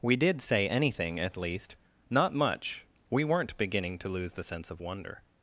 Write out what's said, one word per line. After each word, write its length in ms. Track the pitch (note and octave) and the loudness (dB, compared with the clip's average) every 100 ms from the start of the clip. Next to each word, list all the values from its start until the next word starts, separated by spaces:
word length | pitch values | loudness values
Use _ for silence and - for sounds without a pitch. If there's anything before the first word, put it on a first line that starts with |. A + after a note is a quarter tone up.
We 140 | A#2+ | 4
did 260 | B2+ E3 F3+ | 4 4 2
say 260 | - A2 G2 | 2 2 4
anything, 520 | B2 D3 G#2+ E2+ E2+ | 2 2 2 -2 0
at 180 | F2+ F#2 | -2 -2
least, 380 | F2 F2+ - - _ _ _ | -4 -4 -8 -16 _ _ _
not 240 | B2 F3+ | 2 2
much; 520 | C#3+ C#3 D#2 - - - _ _ | 2 0 0 -6 -10 -16 _ _
we 140 | B2+ | 0
weren't 340 | D3+ F3 B2+ - | 2 0 0 -2
beginning 420 | G2+ G2+ F2+ F2+ | 0 0 -2 -4
to 100 | G2+ | -4
lose 240 | F#2 F2+ | -2 -4
the 100 | - | -6
sense 280 | - E2 E2+ | -8 -8 -8
of 100 | D#2+ | -8
wonder. 440 | F2 F#2+ - - _ _ | -8 -8 -8 -14 _ _